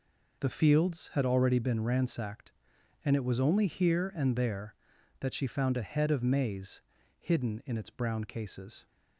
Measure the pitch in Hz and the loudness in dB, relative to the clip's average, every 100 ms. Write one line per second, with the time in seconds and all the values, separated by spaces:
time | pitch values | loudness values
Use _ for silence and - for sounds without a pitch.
0 | _ _ _ _ 131 - 156 147 180 165 | _ _ _ _ -4 2 6 6 4 -4
1 | - 143 127 127 127 123 123 113 113 127 | -6 -2 2 4 4 2 2 0 0 0
2 | 127 - 104 107 - _ _ _ _ _ | 0 -4 -8 -10 -18 _ _ _ _ _
3 | 147 139 127 120 135 202 208 - 180 170 | 0 0 2 2 2 2 0 2 2 2
4 | 190 196 131 120 123 98 107 _ _ _ | -2 0 0 2 0 -2 -8 _ _ _
5 | _ _ 131 - 131 - 131 123 104 151 | _ _ -6 -4 -4 0 0 -2 -2 -2
6 | 151 143 123 139 123 98 95 - _ _ | 0 2 2 2 0 -4 -10 -16 _ _
7 | _ _ - 165 120 107 - 117 - - | _ _ -2 0 0 -4 -6 -6 -6 -6
8 | 120 113 107 117 107 - 98 - _ _ | -4 -2 -4 -6 -8 -10 -12 -16 _ _
9 | _ | _